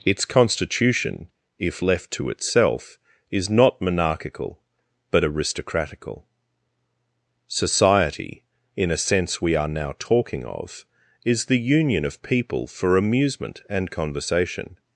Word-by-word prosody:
Its 95 0 +2
constitution, 120 0 +2 0.3
if - - -4
left 90 -1 0
to - - -4
itself, - - +1 0.3
is 100 -1 -2
not 120 +5 +5
monarchical, 85 -3 -3 0.5
but - - +4
aristocratical. 75 0 -4 1.2
Society, 95 -6 +2 0.3
in - - 0
a - - 0
sense 90 -3 +1
we 85 -1 +2
are 75 -1 0
now 75 -2 -5
talking 120 - 0
of, - - -11 0.4
is 120 -1 +1
the 130 -1 +3
union 140 - +2
of 70 0 -6
people 125 -2 -1
for 90 0 +1
amusement 130 +7 0
and 95 -3 -3
conversation. 80 +3 -3
95 Hz, 115 wpm, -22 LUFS, 80-120 Hz, 1.2 s, not